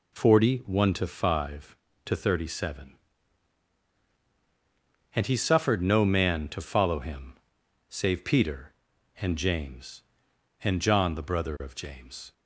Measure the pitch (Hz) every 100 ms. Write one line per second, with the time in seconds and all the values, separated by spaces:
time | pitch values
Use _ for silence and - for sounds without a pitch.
0 | _ - 120 107 117 127 110 95 101 87
1 | 90 - 95 80 71 73 - _ _ _
2 | - 92 107 87 80 - 82 71 69 _
3 | _ _ _ _ _ _ _ _ _ _
4 | _ _ _ _ _ _ _ _ _ _
5 | _ - 107 127 - 160 - 104 90 110
6 | 101 95 92 80 76 - - 107 92 78
7 | 80 69 67 - _ _ _ _ _ -
8 | 98 90 - 143 92 67 - _ _ _
9 | _ - 95 80 92 85 69 64 - -
10 | _ _ _ _ _ _ 107 92 107 104
11 | 90 80 76 87 80 73 67 - 73 67
12 | 64 - - _